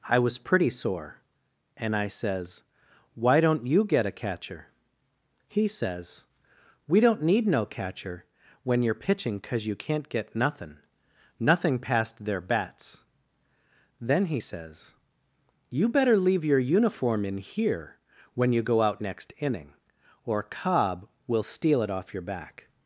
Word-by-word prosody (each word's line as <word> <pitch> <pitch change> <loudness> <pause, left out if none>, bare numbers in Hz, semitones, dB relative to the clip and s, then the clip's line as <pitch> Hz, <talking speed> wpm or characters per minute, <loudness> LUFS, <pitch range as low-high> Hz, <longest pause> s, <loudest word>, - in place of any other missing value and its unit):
I 125 - +5
was 120 0 +2
pretty 180 +8 +3
sore 90 - -6 0.6
and 110 -1 -2
I 105 -1 0
says 95 -3 -5 0.5
Why 125 +6 +5
don't 155 -5 +3
you 185 +11 +4
get - - +3
a - - -2
catcher? - - -8 0.8
He 210 +1 +1
says 90 - -6 0.6
We 185 +7 +6
don't 230 -4 +5
need 200 +8 +3
no 140 - +3
catcher 95 -2 -8 0.4
when 125 -2 +2
you're 115 -2 +1
pitching 195 - -1
because 110 +2 -5
you 105 - -2
can't 150 +5 -4
get 115 -1 -5
nothing 115 - -2 0.6
nothing 160 0 +3
past 115 -3 -1
their 100 -3 -2
bats. 90 - -3 1.0
Then 140 +11 +2
he 150 -9 -3
says 80 -6 -11 0.7
You 165 - +1
better 250 -2 +5
leave 185 -3 +3
your 140 -3 +4
uniform 130 - +2
in 100 0 -5
here 95 - -3 0.4
when 125 0 +2
you 115 -1 +3
go 115 0 +3
out 105 -2 +1
next 95 -4 -8
inning 110 - -4 0.5
or 105 -2 -2
Cobb 105 - -1 0.2
will 115 -2 +1
steal 145 +5 +1
it 105 - -2
off 95 -1 -6
your 95 - -6
back. - - -10
120 Hz, 145 wpm, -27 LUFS, 100-160 Hz, 1.0 s, We